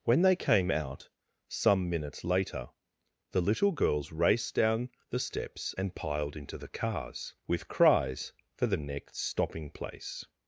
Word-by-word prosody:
When 130 +9 +5
they 190 0 +7
came 95 - +3
out, 70 -4 -3 0.4
some 95 -3 +3
minutes 75 -4 -3
later, 90 +2 0 0.6
the 90 - +2
little 110 - +3
girls 75 - +1
raced 105 +8 +2
down 110 +3 +3 0.2
the - - -1
steps - - -4
and 95 -1 -2
piled 75 +1 -2
into 70 -2 -7
the - - -10
cars, 105 - -4
with 85 -1 -1
cries 65 0 +4 0.2
for - - +2
the - - +2
next 70 -1 -7
stopping 75 -3 -2
place. - - -7
85 Hz, 150 wpm, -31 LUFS, 75-110 Hz, 0.6 s, they